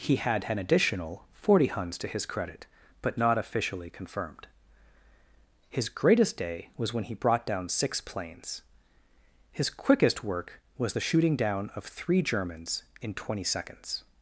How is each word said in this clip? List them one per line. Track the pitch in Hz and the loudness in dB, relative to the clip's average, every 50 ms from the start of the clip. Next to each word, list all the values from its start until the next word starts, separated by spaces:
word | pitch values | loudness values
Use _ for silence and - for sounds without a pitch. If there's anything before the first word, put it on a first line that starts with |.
He | - - 139 | 4 2 2
had | 107 - 123 113 104 - | 2 2 0 0 0 0
an | - 110 | -2 -4
additional | 101 92 - 160 185 - - - 92 82 80 90 - - _ | -4 2 4 4 4 4 2 0 -4 -6 -8 -10 -12 -14 _
forty | - - - - 202 180 143 | -20 -2 4 6 6 6 6
Huns | - - 110 92 87 85 - | 4 2 -4 -4 -6 -6 -8
to | - | -8
his | 101 - 107 - | -6 -4 -6 -6
credit | - - 107 90 82 80 - - _ _ _ - - _ _ - | -4 -4 -6 -6 -6 -8 -16 -20 _ _ _ -20 -20 _ _ -4
but | 127 120 117 | -4 0 2
not | 117 117 117 | 4 4 4
officially | 113 98 - - 113 104 - - 90 87 85 | 2 0 -2 -2 -2 -2 -2 -6 -8 -10 -12
confirmed. | - - 98 - - 101 90 78 69 - - - _ _ _ _ - _ - - _ _ _ - - _ _ _ _ _ _ _ _ _ _ _ | -12 -12 -14 -8 -6 -6 -6 -6 -10 -16 -20 -20 _ _ _ _ -20 _ -20 -20 _ _ _ -20 -20 _ _ _ _ _ _ _ _ _ _ _
His | - 139 110 - | -4 -4 -4 -4
greatest | - - - 156 226 226 220 - - | -4 2 4 6 6 6 4 2 0
day | - 92 85 85 85 - - _ | -6 -6 -6 -6 -8 -10 -14 _
was | - 117 104 113 | -4 -4 -2 -2
when | 117 101 | -4 -4
he | - 113 | -6 -6
brought | - - 120 117 120 - | 0 2 2 2 2 0
down | - 104 92 90 | -2 -4 -2 -2
six | 87 - - - 135 - - | -4 -2 -2 -2 -2 -2 -6
planes. | - - - 98 87 82 82 - - - - - _ _ _ - _ _ _ _ _ _ _ _ _ _ _ _ _ _ | -8 -8 -8 -8 -8 -8 -12 -14 -12 -12 -12 -14 _ _ _ -20 _ _ _ _ _ _ _ _ _ _ _ _ _ _
His | _ - 139 - | _ -4 -4 -4
quickest | - - - - 277 277 - 120 - - - | -4 -4 4 4 6 8 8 4 4 2 -4
work | 104 90 87 87 - - - _ _ _ | -4 -4 -4 -6 -8 -16 -20 _ _ _
was | - 123 104 | -4 -4 -2
the | - 113 | -2 -2
shooting | - - - 160 165 165 156 | -2 2 4 4 4 4 2
down | 117 117 104 101 98 101 - - | 2 2 0 0 -2 -4 -6 -8
of | 101 - | -10 -12
three | - - - - - 180 185 | -12 -14 -8 0 2 2 2
Germans | - - 123 101 92 87 82 80 85 - - - - _ _ - | 4 2 0 0 -2 -2 -6 -10 -8 -8 -8 -8 -8 _ _ -10
in | - 110 98 | -8 -8 -6
twenty | - - - 110 101 87 | -6 -4 -4 -4 -2 -2
seconds. | - - 92 - - - - - - - - - _ _ _ | -2 -4 -4 -6 -8 -14 -16 -10 -10 -10 -10 -10 _ _ _